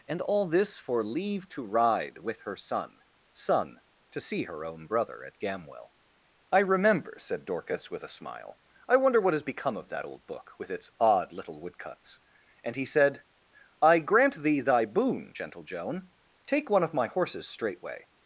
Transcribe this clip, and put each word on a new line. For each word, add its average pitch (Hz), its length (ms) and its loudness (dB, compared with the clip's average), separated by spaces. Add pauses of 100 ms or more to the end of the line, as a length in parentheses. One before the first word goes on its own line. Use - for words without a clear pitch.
And 156 140 -4
all 208 260 2
this 180 300 2
for 120 260 0
leave 185 460 -4
to 135 160 -8
ride 104 540 2
with 104 240 -6
her 101 120 -6
son 92 420 -6 (360)
son 98 440 0 (340)
to - 80 -8
see 185 240 -4
her 80 220 -8
own 80 220 -10
brother 87 360 -2
at 67 160 -18
Gamwell.' 78 540 -8 (580)
'I 185 80 6
remember,' 190 580 2
said 80 280 -6
Dorcas, 95 440 -4
with 85 140 -8
a - 80 -12
smile. 58 480 -12 (300)
'I 247 80 6
wonder 262 240 4
what 185 120 4
has 147 100 -2
become 127 340 -4
of 82 100 -10
that 73 180 -6
old 69 220 -12
book, - 320 -12
with 90 140 -10
its - 280 -8
odd 101 320 4
little 85 300 -12
woodcuts. - 600 -14 (440)
'And 123 100 -6
he 135 120 -4
said, 143 380 4 (580)
I 165 160 8
grant 220 380 4
thee 151 240 2
thy 120 260 4
boon, 156 460 0
gentle 85 300 -10
Joan! 95 500 -8 (320)
Take 294 240 -2
one 190 160 4
of - 80 -6
my 127 140 0
horses 127 400 -2
straightway.' 85 600 -8 (180)